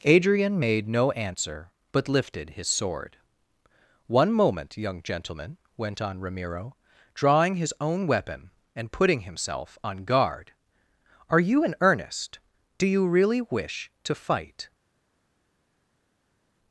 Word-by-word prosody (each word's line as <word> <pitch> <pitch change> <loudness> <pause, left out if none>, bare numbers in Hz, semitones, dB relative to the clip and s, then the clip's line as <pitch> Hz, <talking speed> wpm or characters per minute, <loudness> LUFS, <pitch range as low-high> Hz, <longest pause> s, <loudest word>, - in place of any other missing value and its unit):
Adrian 200 +5 +5
made 110 - +1
no 120 +4 +2
answer, 90 - -6 0.2
but 135 -1 0
lifted 135 -2 -2
his - - -7
sword. - - -2 0.9
"One 130 - +5
moment, 205 - +1
young 95 -5 -7
gentleman," 85 - -8 0.2
went 105 -2 -6
on 95 -3 -6
Ramiro, 90 +5 -8 0.4
drawing 160 +6 +4
his 160 -3 -2
own 170 +5 -1
weapon 85 +3 -2 0.2
and 115 0 -9
putting 185 -8 +3
himself 90 -4 -7
on 95 -2 -8
guard; - - +1 0.8
"are 165 +1 +6
you 260 - +3
in - - -1
earnest? - - +2 0.4
Do 190 - +2
you 195 -1 +3
really 200 +8 +4
wish 235 - -5
to - - -1
fight?" 445 -1 -5
135 Hz, 120 wpm, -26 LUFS, -, 0.9 s, are